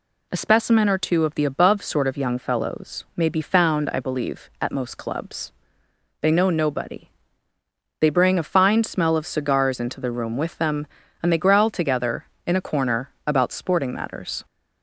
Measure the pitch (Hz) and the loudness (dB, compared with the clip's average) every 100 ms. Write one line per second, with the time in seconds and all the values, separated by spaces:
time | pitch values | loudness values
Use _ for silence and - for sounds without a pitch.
0 | _ _ _ - - 226 - 226 208 190 | _ _ _ -8 4 4 6 2 4 0
1 | - 170 156 151 143 139 185 208 - 151 | 0 0 0 0 -2 2 2 2 -2 -2
2 | 135 139 131 123 - 120 - - - - | -2 -2 -4 -2 -2 -2 -2 -6 -12 -16
3 | - - 160 160 - 180 170 151 147 135 | -12 -2 -2 -2 0 2 4 0 -2 -4
4 | 131 131 90 - - _ 151 135 127 - | -4 -4 -4 -8 -14 _ -4 -4 -6 -8
5 | - - 190 - - _ _ _ _ _ | -8 -8 -8 -14 -14 _ _ _ _ _
6 | _ _ 151 165 185 160 156 147 - - | _ _ 0 2 2 2 0 -2 -8 -12
7 | - _ _ _ _ _ _ _ _ _ | -16 _ _ _ _ _ _ _ _ _
8 | 156 160 185 185 156 190 190 220 220 - | 2 4 2 2 2 4 4 4 0 0
9 | 165 160 151 - 147 135 135 127 120 - | 2 2 0 -4 0 2 2 0 -6 -4
10 | 127 120 117 120 165 - 160 147 151 - | -6 -4 -4 -4 -4 -2 -2 -2 -8 -16
11 | _ _ 175 165 185 202 220 - 147 127 | _ _ -2 2 4 4 2 0 -2 -2
12 | 120 127 _ _ - 180 - 143 127 117 | -2 -4 _ _ -2 -2 -2 -2 0 -2
13 | 131 _ - 139 123 - - 180 131 76 | -4 _ -2 0 0 -4 -2 -2 -2 -6
14 | - - - - - _ _ _ | -8 -10 -10 -12 -14 _ _ _